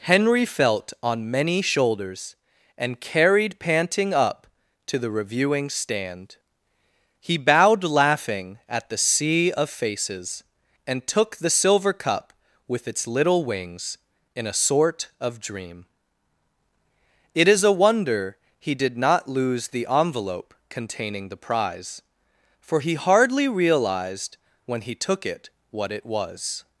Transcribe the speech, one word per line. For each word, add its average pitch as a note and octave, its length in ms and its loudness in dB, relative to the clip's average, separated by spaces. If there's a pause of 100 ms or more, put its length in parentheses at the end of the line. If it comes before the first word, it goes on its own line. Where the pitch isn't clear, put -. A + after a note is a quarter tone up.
Henry A3+ 400 4
felt A#2+ 480 0 (100)
on A2+ 260 -2
many D#3+ 320 0
shoulders G#2+ 720 -2 (400)
and B2 240 -6
carried G3 600 2
panting F3 560 -2
up B2 320 0 (400)
to C#3+ 100 -4
the A#2 140 -4
reviewing C3 580 -2
stand. F#2+ 680 -8 (840)
He E3+ 180 -2
bowed E3+ 460 6
laughing C#3 760 0 (100)
at A#2 220 -6
the A2 80 -6
sea E3 540 2
of D3 180 -2
faces, G2+ 760 -6 (440)
and C3 180 -4
took A3 320 0
the E3 140 -2
silver G3 420 2
cup - 400 -4 (340)
with B2 200 -4
its - 180 -6
little D#3 400 2
wings F#2 540 -8 (360)
in A#2 120 -6
a G2+ 140 -2
sort D#3 580 2
of A#2+ 200 -6
dream. F2 460 -12 (1500)
It E3 120 6
is G3+ 160 6
a G#3 80 8
wonder F3 680 2 (200)
he - 160 -6
did B2+ 240 -2
not C#3 320 2
lose B2+ 380 -2
the A#2+ 200 -4
envelope B2 680 -2 (140)
containing G#2 600 -8
the F#2 80 -12
prize, F#2 640 -6 (580)
for - 200 -2
he D#3 160 -2
hardly B3 520 4
realized A2+ 920 0 (280)
when A#2+ 160 -6
he A#2+ 140 -10
took G3 320 -4
it - 240 -10 (180)
what G2+ 220 -6
it G#2+ 160 -8
was. F#2+ 560 -6 (180)